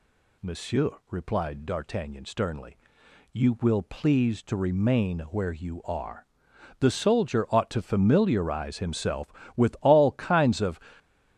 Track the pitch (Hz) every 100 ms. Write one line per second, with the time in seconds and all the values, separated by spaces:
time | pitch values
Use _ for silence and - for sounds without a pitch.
0 | _ _ _ _ 92 82 - 123 151 -
1 | _ 92 - 107 78 73 76 85 - 98
2 | 73 67 67 - 95 76 62 - _ _
3 | _ - _ 113 127 117 117 107 - -
4 | 151 135 120 107 - 101 92 92 107 127
5 | 98 85 78 107 92 80 85 85 - 82
6 | 55 57 _ _ _ _ - - 131 -
7 | 196 240 165 117 101 113 - 120 - 104
8 | 101 165 214 107 82 76 73 - 90 76
9 | - 71 - - - - 117 - 135 151
10 | 139 - - 175 139 - 98 85 - -
11 | _ _ _